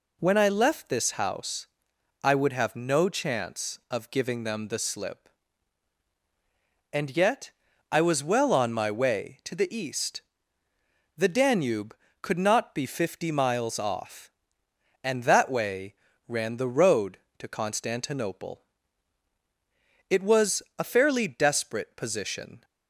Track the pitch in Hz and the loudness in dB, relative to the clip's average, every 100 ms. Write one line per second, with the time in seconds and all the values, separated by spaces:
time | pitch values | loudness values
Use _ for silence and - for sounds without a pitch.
0 | _ _ 170 214 208 202 254 320 - 123 | _ _ 2 4 4 4 2 2 -4 -2
1 | - - 98 - - - - _ _ _ | -2 -2 -4 -4 -8 -10 -12 _ _ _
2 | _ _ 139 139 139 127 113 120 123 143 | _ _ 2 4 2 0 -2 -2 0 2
3 | 190 - 160 113 87 - - - _ 120 | 2 -2 -4 -4 -4 -8 -10 -10 _ -8
4 | 110 135 123 120 110 110 107 110 - 107 | -2 -2 -2 -4 -4 -6 -6 -6 -6 -6
5 | 95 - _ _ _ _ _ _ _ _ | -8 -10 _ _ _ _ _ _ _ _
6 | _ _ _ _ _ _ _ _ _ 147 | _ _ _ _ _ _ _ _ _ -6
7 | 147 131 190 269 - _ _ _ _ 151 | -2 2 2 0 -14 _ _ _ _ 2
8 | 170 147 147 226 285 156 120 117 107 104 | 4 0 2 2 4 2 2 0 -2 0
9 | 131 101 87 - - 175 202 226 151 - | 0 0 -6 -16 -14 -4 -4 -4 -8 -6
10 | - - _ _ _ _ _ _ _ _ | -8 -10 _ _ _ _ _ _ _ _
11 | _ - 185 233 269 214 131 107 104 - | _ -2 0 2 2 2 0 -2 -6 -16
12 | _ _ - 175 196 233 226 - 127 - | _ _ -4 0 4 2 2 -8 -6 -2
13 | 170 - 165 147 131 123 117 - 104 92 | -4 -2 -4 0 0 0 -4 -4 -4 -4
14 | - - - _ _ _ _ _ _ _ | -8 -20 -20 _ _ _ _ _ _ _
15 | 131 131 120 202 - 127 104 95 98 _ | -6 -2 4 4 4 0 -2 -4 -10 _
16 | _ _ - 117 113 117 127 127 185 135 | _ _ -6 -4 -4 -4 -2 4 6 6
17 | 98 - _ _ - - 107 107 117 117 | 0 -8 _ _ -12 -6 -6 -4 -6 -6
18 | - 139 104 - 90 90 _ _ _ _ | -6 -4 -4 -6 -12 -12 _ _ _ _
19 | _ _ _ _ _ _ _ _ _ _ | _ _ _ _ _ _ _ _ _ _
20 | _ 190 190 220 214 - - - 170 240 | _ 0 4 4 4 -2 -6 -10 0 4
21 | 294 254 202 120 147 143 - 110 - - | 4 2 -2 2 2 2 -4 -6 -8 -8
22 | 120 107 95 - 80 - _ _ | -6 -6 -6 -8 -12 -18 _ _